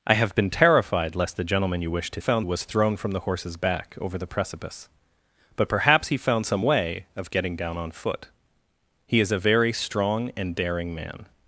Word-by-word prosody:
"I 110 - +7
have 110 -3 +1
been 100 -2 +2
terrified 80 -2 +4
lest 90 0 -2
the 90 - -2
gentleman 90 -1 -1
you 85 - -4
wish 85 0 -3
to - - -8
found 115 -6 0
was 90 -4 -3
thrown 105 -1 +1
from 100 -1 -5
the 95 -2 -5
horse's 90 -2 -4
back 90 -1 -3
over 95 -1 -5
the 90 -1 -7
precipice. - - -7 0.7
But - - +1
perhaps 150 +2 +5
he 145 - +1
found 115 -4 0
some 100 +4 0
way 125 - +1
of - - -9
getting 95 -2 -1
down 85 0 -6
on 85 -1 -6
foot. - - -7 0.8
He 115 -2 +4
is 105 - 0
a 105 - +1
very 115 +4 +4
strong 110 +3 -1
and 90 -4 -5
daring 85 -1 -3
man." 80 -2 -11
95 Hz, 205 wpm, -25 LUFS, 85-110 Hz, 0.8 s, I